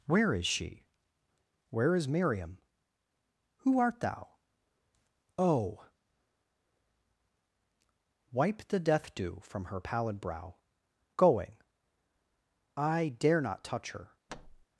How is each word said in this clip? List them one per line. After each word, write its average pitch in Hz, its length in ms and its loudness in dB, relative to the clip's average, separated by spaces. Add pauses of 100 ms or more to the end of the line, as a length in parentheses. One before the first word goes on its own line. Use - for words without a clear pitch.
Where 185 280 4
is 87 120 -2
she? - 400 -6 (840)
where 127 260 2
is 165 120 0
Miriam? 120 520 -2 (1000)
who 262 200 2
art 240 220 0
thou? 104 280 -6 (1080)
Oh! 139 480 0 (2500)
wipe 165 360 -2
the 202 120 0
death 156 340 0
dew 92 280 -6
from 95 240 -8
her 95 140 -8
pallid 113 420 -4
brow; 85 340 -10 (600)
going 131 400 4 (1200)
I 160 320 0
dare 147 320 2
not 107 220 -4
touch - 280 -8
her 92 200 -16 (680)